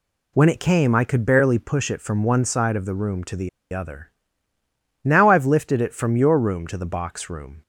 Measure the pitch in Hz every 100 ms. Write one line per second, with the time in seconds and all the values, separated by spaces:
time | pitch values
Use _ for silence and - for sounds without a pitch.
0 | _ _ _ - 165 - 160 175 135 113
1 | 127 127 110 131 135 117 - 143 - 104
2 | - 104 107 123 120 123 113 107 95 95
3 | 104 92 87 90 92 _ _ 92 82 73
4 | 80 _ _ _ _ _ _ _ _ _
5 | 135 160 208 185 135 151 - 127 117 -
6 | 120 117 139 160 110 92 82 90 87 87
7 | 85 - - 82 69 78